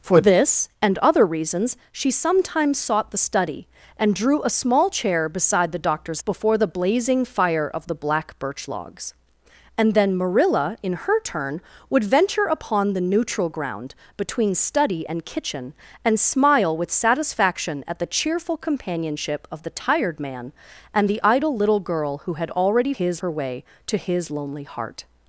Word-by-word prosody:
For 180 -4 +7
this 200 - +5
and 205 -2 +3
other 320 +1 +6
reasons 175 +7 -2
she 275 - -1
sometimes 320 -2 +1
sought 215 -1 -1
the 205 - -1
study, 185 - 0 0.3
and 210 -2 +2
drew 265 +10 +2
a 250 - +1
small 270 - +3
chair 180 - 0
beside 175 0 +1
the 175 - -4
doctor's 155 +1 -3
before 215 +2 +1
the 220 -1 +2
blazing 240 +9 0
fire 180 -10 0
of 160 +1 -9
the 170 - -4
black 150 +1 -3
birch 135 +1 -7
logs; - - -9 0.6
and 220 -1 +4
then 200 -3 +3
Marilla 215 - +2
in 180 -3 -5
her 415 +3 +3
turn 155 - -5 0.3
would 270 -4 +3
venture 380 - +3
upon 210 - 0
the 190 - -2
neutral 200 0 0
ground 140 -5 -8 0.2
between 205 0 -1
study 185 - 0
and 165 0 -6
kitchen, 145 - -7 0.3
and 220 -2 +3
smile 275 - +4
with 170 0 -5
satisfaction 200 - +1
at 170 +1 -7
the 175 - -5
cheerful 335 +1 -1
companionship 165 - -4
of 155 - -11
the 165 - -8
tired 175 - -1
man 130 -2 -8 0.4
and 205 -1 +3
the 205 +2 -2
idle 265 +7 +4
little 210 0 +2
girl 155 -6 -3
who 175 - -3
had 165 +1 -6
already 225 +9 +2
his 180 -8 -3
her 180 +1 -4
way 135 -5 -6 0.2
to 210 - -1
his 175 -4 -3
lonely 145 -1 -7
heart. 145 - -10
190 Hz, 165 wpm, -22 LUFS, 160-245 Hz, 0.6 s, For